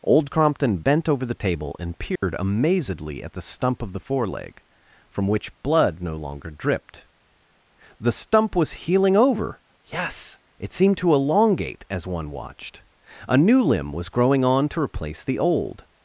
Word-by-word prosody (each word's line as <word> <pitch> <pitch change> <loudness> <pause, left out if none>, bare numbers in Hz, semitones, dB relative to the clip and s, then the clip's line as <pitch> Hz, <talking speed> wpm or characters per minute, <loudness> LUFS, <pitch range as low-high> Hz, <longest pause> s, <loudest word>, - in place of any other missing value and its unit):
Old 145 -2 +3
Crompton 145 -8 +2
bent 145 - +1
over 135 -4 0
the 120 - -4
table 80 -7 -4
and 85 -1 -8
peered - - -4
amazedly 100 - -1
at - - -12
the - - -9
stump 125 -1 -2
of 105 - -8
the 100 - -8
foreleg, 125 -4 -5 0.5
from 100 -1 -3
which 105 +1 -3
blood 135 - +2
no 85 -3 -6
longer 75 0 -10
dripped. 75 - -5 0.9
The 120 +1 +1
stump 220 - +2
was 165 -2 -1
healing 190 +2 +4
over! 230 -2 +2 0.2
Yes - - 0 0.2
it - - -10
seemed 195 +1 +4
to 175 -3 +2
elongate 180 +9 +2
as 90 -3 -5
one 85 -5 -6
watched. 70 -2 -13 0.5
A 130 - +4
new 225 - +6
limb 75 - 0
was 85 +3 -5
growing 130 +6 +3
on 135 +3 +3
to 165 - -4
replace 80 - -5
the - - -3
old! - - -1
125 Hz, 165 wpm, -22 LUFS, -, 0.9 s, new